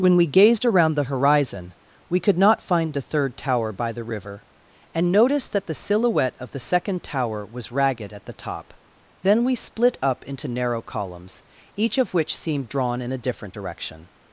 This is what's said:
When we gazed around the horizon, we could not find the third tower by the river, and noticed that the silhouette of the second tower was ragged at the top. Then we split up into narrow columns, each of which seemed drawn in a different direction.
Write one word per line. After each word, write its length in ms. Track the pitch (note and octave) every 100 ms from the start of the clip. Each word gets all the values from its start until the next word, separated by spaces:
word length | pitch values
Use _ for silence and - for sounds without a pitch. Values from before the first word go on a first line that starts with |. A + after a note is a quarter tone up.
When 160 | F3+ F3
we 80 |
gazed 400 | E3 F3+ G#3+ A#3
around 300 | B3 F#3+ D#3+
the 180 | D3 C3
horizon, 640 | C3+ C#3 D3 C3+ F#2+ F2+ - _ _ _
we 100 | F3+
could 180 | G#3 E3+
not 220 | G3 A3
find 320 | - E3+ D#3+
the 120 | C#3+
third 340 | - D3+ C#3 A#2+
tower 340 | C#3 B2 A2
by 200 | G2 A#2
the 120 | A2+
river, 420 | A2+ G#2+ F#2+ G2+ _ _ _ _ _
and 160 | E3 F3
noticed 400 | F#3+ B3+ C#4+ -
that 160 | D3 -
the 80 |
silhouette 600 | D3+ - G#3 A#3 F3 C3 -
of 140 | B2+
the 120 | C3+
second 380 | - F3+ - F3+
tower 420 | - C#3 A#2+ G#2+
was 260 | G#2 A#2+ A2+
ragged 400 | B2+ C#3 B2 G2+
at 140 | G#2
the 80 | -
top. 400 | - A2+ E2+ - - _ _ _ _
Then 240 | F#3+ A3
we 80 | B3
split 460 | B3+ - - A#3+ -
up 240 | C#3 B2+
into 220 | - C#3 C3+
narrow 340 | A#2+ B2 A#2
columns, 600 | - A2+ F#2+ F2 F2+ - _ - _
each 240 | - A3 -
of 160 | A#3
which 200 | F3 D3+
seemed 320 | - - C#3+ B2
drawn 320 | C#3 B2 B2
in 120 | B2
a 120 | C3
different 300 | B2 A2+ G2+
direction. 600 | G#2 G2 E2+ - D#2+ E2 _ _